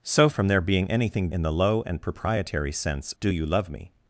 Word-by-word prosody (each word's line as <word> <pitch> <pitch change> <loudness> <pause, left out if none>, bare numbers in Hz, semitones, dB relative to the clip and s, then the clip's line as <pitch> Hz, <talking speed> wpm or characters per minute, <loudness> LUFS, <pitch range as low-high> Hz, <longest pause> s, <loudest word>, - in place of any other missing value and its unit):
So 150 0 +6
from 100 -8 0
there 100 -1 +5
being 95 +2 +1
anything 105 -6 0
in 90 - -3
the 80 -1 -1
low 100 +7 +2
and 85 -3 -6
proprietary 80 -9 -3
sense 75 -3 -4
Do 100 - 0
you 85 -5 0
love 90 +4 0
me? 75 - -13
95 Hz, 220 wpm, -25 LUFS, 80-105 Hz, -, So